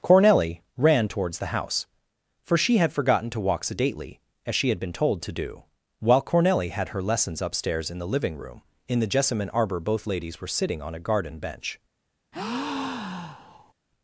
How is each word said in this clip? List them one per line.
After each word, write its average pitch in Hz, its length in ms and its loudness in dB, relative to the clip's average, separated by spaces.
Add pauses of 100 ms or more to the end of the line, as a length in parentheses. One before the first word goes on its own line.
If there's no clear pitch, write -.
Cornelli 180 580 6 (160)
ran 127 300 4
towards 90 300 -2
the 90 160 -6
house, - 320 -4 (560)
for - 160 2
she 240 200 2
had 170 160 2
forgotten 117 360 2
to 113 100 -4
walk 92 240 0
sedately, 95 560 -4 (280)
as 117 80 -4
she 135 140 0
had 101 100 0
been 90 140 -6
told 113 280 0
to - 100 -8
do. 69 320 -6 (360)
While 120 240 6
Cornelli 170 460 2
had 101 200 -4
her 95 140 -4
lessons 95 380 -2
upstairs 82 500 -2
in 90 80 -8
the 87 80 -6
living 110 280 -2
room, 64 280 -12 (240)
in 120 120 0
the 110 80 2
jessamine 107 440 0
arbor 101 280 0
both 107 280 -2
ladies 85 340 -4
were 90 80 -8
sitting 117 340 -4
on 80 120 -8
a 82 60 -8
garden 87 380 -2
bench. - 420 -10 (2250)